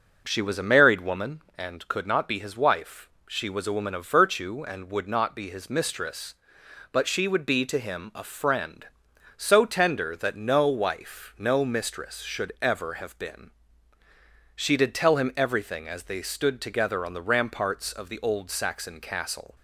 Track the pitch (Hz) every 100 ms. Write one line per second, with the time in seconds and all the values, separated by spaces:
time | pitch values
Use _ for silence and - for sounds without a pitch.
0 | _ _ - - 101 98 95 131 139 101
1 | 87 92 110 156 _ - 90 85 - 107
2 | 95 127 - 101 101 104 143 90 - -
3 | - _ - - 107 98 98 104 101 92
4 | 90 151 190 - 92 123 - 95 90 104
5 | 92 117 113 - 95 92 - 139 156 -
6 | 82 - - - _ - - - - 131
7 | 143 - 196 190 147 131 127 147 117 90
8 | 98 - - - 143 127 80 - - _
9 | _ _ - - - 208 226 - 180 143
10 | 80 85 101 104 110 143 147 127 98 -
11 | - - - - 107 135 135 117 - -
12 | - - - - 98 - 131 104 82 85
13 | 92 - 85 - - _ _ _ _ _
14 | _ - - - _ - - 139 135 -
15 | 165 147 127 - 131 120 98 82 80 87
16 | - 95 - - 143 127 117 113 107 98
17 | 87 87 90 120 120 - 98 - - -
18 | 95 113 117 104 92 - 98 - - 80
19 | - 90 82 - - -